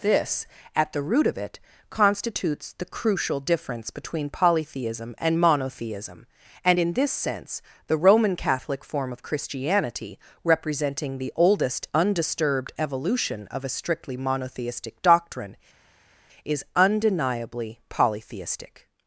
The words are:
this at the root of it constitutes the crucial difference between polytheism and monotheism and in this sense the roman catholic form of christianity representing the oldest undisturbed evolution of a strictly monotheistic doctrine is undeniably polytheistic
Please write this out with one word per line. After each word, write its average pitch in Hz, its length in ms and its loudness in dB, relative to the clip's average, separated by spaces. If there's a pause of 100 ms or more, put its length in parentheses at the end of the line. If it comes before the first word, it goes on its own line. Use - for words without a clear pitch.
this 196 460 0 (280)
at 156 180 0
the 143 80 -2
root 220 260 2
of 143 100 0
it 104 220 -8 (320)
constitutes 202 800 0
the - 120 -6
crucial 180 540 -2
difference 139 520 -2
between 147 400 -6
polytheism 127 880 0
and 165 200 2
monotheism 120 880 0 (400)
and 180 140 4
in 170 160 2
this 269 180 2
sense - 480 -8 (260)
the 156 120 0
roman 196 360 6
catholic 139 480 -2
form 135 300 -4
of 123 100 -12
christianity 139 960 -4 (240)
representing 143 760 0
the 131 180 -6
oldest 170 580 2
undisturbed 156 840 0
evolution 139 720 -4
of 131 140 -6
a 131 140 -6
strictly 151 400 -4
monotheistic 131 840 -6
doctrine 170 560 4 (840)
is 147 220 -2 (100)
undeniably 135 1120 0
polytheistic - 1000 -4 (200)